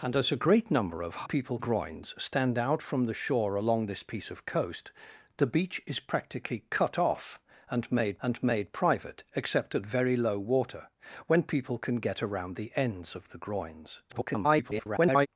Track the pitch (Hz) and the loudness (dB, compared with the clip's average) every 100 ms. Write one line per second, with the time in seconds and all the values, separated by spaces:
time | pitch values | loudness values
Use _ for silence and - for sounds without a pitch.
0 | 127 135 127 131 - 226 - 139 95 85 | 2 2 2 2 4 4 6 2 2 -4
1 | 85 - - 147 127 120 120 107 78 80 | -6 -6 -2 -2 -2 -4 0 0 -2 -8
2 | - - - 139 131 120 123 147 - 139 | -12 -6 -2 2 2 2 2 0 0 -2
3 | 120 110 - 123 104 101 110 113 107 95 | 0 -2 0 0 2 0 2 2 0 -6
4 | - 107 - 90 - 170 92 85 - - | -8 -10 -8 -12 -4 -2 -2 -6 -12 -20
5 | - - _ - 131 160 185 - - 139 | -20 -20 _ 0 2 2 0 -6 -6 -8
6 | - 110 - - - 117 _ - 165 - | -2 -4 -2 -10 -6 -8 _ 0 2 2
7 | 170 - - - _ - - 123 - 120 | 0 0 -6 -16 _ -20 -4 -2 0 2
8 | 107 98 123 117 123 113 101 - 175 123 | 2 0 -4 0 0 0 -2 0 2 2
9 | - - - - - 139 - 104 98 123 | -2 -14 -6 -4 0 0 0 -4 0 0
10 | 127 123 117 101 101 131 123 80 - _ | 2 4 2 0 2 0 0 -8 -16 _
11 | - - - 165 160 143 - 120 - 120 | -18 -18 2 2 4 -2 -2 -4 -2 0
12 | 107 95 107 98 90 95 107 - 127 95 | 0 -2 -2 -2 -4 -6 -4 0 0 -2
13 | 82 90 - 87 - 101 80 80 78 - | -10 -12 -14 -12 -6 -4 -4 -10 -16 -18
14 | _ - - 113 139 156 - 208 107 202 | _ -8 -4 0 4 4 2 -6 -2 2
15 | 175 156 143 | 4 6 4